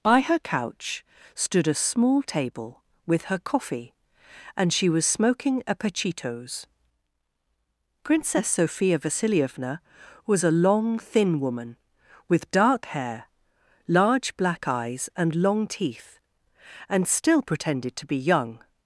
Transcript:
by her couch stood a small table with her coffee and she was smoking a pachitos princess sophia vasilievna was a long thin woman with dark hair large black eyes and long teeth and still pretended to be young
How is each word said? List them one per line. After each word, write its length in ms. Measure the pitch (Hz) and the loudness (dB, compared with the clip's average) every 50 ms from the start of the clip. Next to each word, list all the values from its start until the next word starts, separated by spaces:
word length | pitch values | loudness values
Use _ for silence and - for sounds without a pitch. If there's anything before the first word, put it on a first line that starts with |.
| _ | _
by 180 | 214 233 269 | 6 4 4
her 180 | 262 - 330 320 | 4 2 0 0
couch 640 | _ - - 131 120 117 - _ - - - - _ _ _ _ - - _ | _ -2 -2 -2 -2 -4 -8 _ -10 -10 -10 -10 _ _ _ _ -20 -20 _
stood 320 | - - - - 185 160 | -8 -6 0 0 2 2
a 80 | 156 147 | 2 0
small 480 | - - - - 240 240 254 269 285 269 | 0 -2 -2 2 2 2 4 2 2 0
table 600 | - - 160 135 120 _ - 113 113 - _ _ _ _ _ _ | -2 -4 -4 -4 -4 _ -10 -12 -12 -14 _ _ _ _ _ _
with 200 | - 165 165 - | 0 0 0 0
her 120 | - 190 | -4 -6
coffee 560 | 180 _ - - 262 - - 139 120 120 - _ _ _ _ _ _ _ _ - - - - - | -4 _ -2 -2 -2 -2 -2 -8 -8 -8 -14 _ _ _ _ _ _ _ _ -20 -20 -20 -10 -2
and 160 | - 190 175 - | 0 0 2 2
she 160 | - 196 180 | 2 2 2
was 160 | 160 165 160 | 2 2 2
smoking 560 | - - - 214 240 247 - - 285 262 254 - | 0 0 2 2 2 2 0 -2 -2 -2 -2 -2
a 80 | - 202 | -4 -4
pachitos 920 | _ - 214 - - - 190 165 - - 123 120 120 123 123 - - - _ _ _ _ _ _ _ _ _ _ _ _ _ _ _ _ _ _ _ _ _ _ _ _ _ _ _ _ | _ -4 -4 -4 -2 -4 -4 -6 -4 -6 -8 -8 -8 -10 -12 -12 -14 -14 _ _ _ _ _ _ _ _ _ _ _ _ _ _ _ _ _ _ _ _ _ _ _ _ _ _ _ _
princess 440 | - 302 320 294 - - 202 - | 0 0 0 0 -2 -2 -2 -2
sophia 500 | - - - 170 156 - - 202 190 170 | -2 0 0 0 -2 0 0 0 0 0
vasilievna 800 | 147 - 156 - - - 220 214 165 135 127 - - 127 127 143 - _ _ _ - - - - - _ | 0 -2 -4 -4 -2 -2 0 2 2 2 0 -4 -8 -8 -8 -8 -10 _ _ _ -20 -20 -20 -20 -12 _
was 180 | - 208 175 180 | 0 0 2 2
a 140 | 165 160 | 2 4
long 400 | 170 175 190 202 214 220 226 226 | 4 4 4 4 2 2 -2 -4
thin 420 | 220 - - - 220 208 185 165 147 | -4 -6 0 2 2 4 4 2 0
woman 380 | 135 131 120 120 117 117 117 _ _ _ _ _ _ _ - - _ | 0 -2 -4 -6 -10 -12 -16 _ _ _ _ _ _ _ -20 -20 _
with 220 | _ 175 160 - _ | _ 0 0 0 _
dark 360 | - 190 208 247 269 - - | 2 4 4 4 4 0 -4
hair 420 | - - 151 127 120 113 110 - _ _ _ _ _ _ _ _ _ _ _ _ | -8 -6 -6 -4 -4 -6 -10 -12 _ _ _ _ _ _ _ _ _ _ _ _
large 480 | - 170 175 196 214 254 262 - - - | 2 4 4 4 4 2 0 -2 -6 -4
black 300 | - 185 180 165 - - | -2 -2 -2 -2 -2 -4
eyes 400 | - 127 120 117 120 123 127 - - _ | -2 -2 -2 -2 -6 -6 -8 -10 -10 _
and 200 | - 175 165 151 | -2 -2 0 2
long 320 | 170 180 196 208 214 214 | 2 2 2 2 0 -2
teeth 520 | - - - 190 139 117 - - - - _ _ _ _ _ _ _ _ _ - - - - - - | -4 -4 -4 -4 -4 -4 -8 -18 -20 -20 _ _ _ _ _ _ _ _ _ -20 -20 -20 -20 -8 -2
and 180 | 196 190 185 | 0 0 0
still 360 | - - - - 311 330 302 - | 0 -2 0 2 4 4 4 2
pretended 520 | - 160 - - 165 143 127 120 127 _ | 0 -4 -4 -2 -4 -4 -2 -4 -6 _
to 100 | - - | -10 -6
be 100 | - 147 | -4 -4
young 460 | 135 131 160 180 151 123 113 113 104 - _ _ _ _ | -2 2 2 2 2 2 -4 -10 -16 -20 _ _ _ _